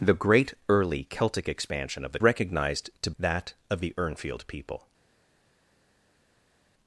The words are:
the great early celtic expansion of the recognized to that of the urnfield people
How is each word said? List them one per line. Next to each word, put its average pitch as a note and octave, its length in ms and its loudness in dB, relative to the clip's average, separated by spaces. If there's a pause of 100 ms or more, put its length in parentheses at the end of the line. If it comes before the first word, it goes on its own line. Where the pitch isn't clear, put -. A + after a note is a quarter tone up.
the F#2+ 120 6
great A#2 400 4 (120)
early F2+ 360 2
celtic - 440 -2
expansion C#2 560 -6
of C2+ 80 -8
the - 120 -6
recognized E2+ 640 2 (140)
to - 140 -2
that F2 360 -2 (140)
of F#2+ 120 -2
the E2+ 180 -4
urnfield D#2 480 -6
people - 420 -12 (2000)